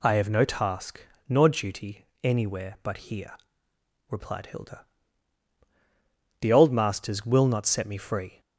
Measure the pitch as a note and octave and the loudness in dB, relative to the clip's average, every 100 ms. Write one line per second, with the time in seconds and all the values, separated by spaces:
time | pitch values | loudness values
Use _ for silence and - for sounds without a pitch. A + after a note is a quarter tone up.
0 | A#2+ G#2+ G2+ G#2+ C3 - G2+ F#2 - - | 2 2 2 2 0 0 -4 -4 -12 -18
1 | - _ - B2+ D#3 - G2 - G2+ G2+ | -20 _ -2 4 4 4 -8 -8 -12 -14
2 | _ _ B2+ A#2+ G#2 F#2+ F#2+ F#2+ G#2 G2 | _ _ -2 0 -2 -6 -10 -10 -10 -10
3 | - G#2 - - _ _ _ _ _ _ | -10 -10 -10 -18 _ _ _ _ _ _
4 | _ G#2 - F2+ - - - - _ _ | _ -12 -8 -12 -10 -14 -14 -20 _ _
5 | _ _ _ _ _ _ _ _ _ _ | _ _ _ _ _ _ _ _ _ _
6 | _ _ _ _ A2+ A#2+ D#3 A#2+ G#2+ G2+ | _ _ _ _ 4 6 6 6 0 -2
7 | - G2+ A#2 B2+ C3+ A2 - - G#2 G2+ | -6 -8 2 4 4 2 -2 -2 -4 -10
8 | - G#2 F#2 _ _ | -6 -8 -8 _ _